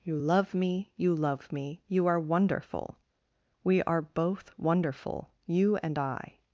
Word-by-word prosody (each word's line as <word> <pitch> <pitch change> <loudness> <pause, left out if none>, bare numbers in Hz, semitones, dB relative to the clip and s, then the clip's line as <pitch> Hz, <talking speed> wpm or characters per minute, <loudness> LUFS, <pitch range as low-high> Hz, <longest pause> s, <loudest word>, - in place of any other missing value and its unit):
You 165 -4 -3
love 185 +7 +2
me, 185 +2 -1
you 180 -1 +2
love 145 -3 -2
me; 145 +3 -6
you 185 -2 +2
are 170 -1 +4
wonderful! 170 +5 0 0.7
we 185 -1 +4
are 165 0 +1
both 165 +5 -3
wonderful, 160 -3 -1 0.2
you 195 +4 +3
and 150 -2 -2
I. 135 -2 -5
170 Hz, 145 wpm, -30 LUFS, 155-185 Hz, 0.7 s, are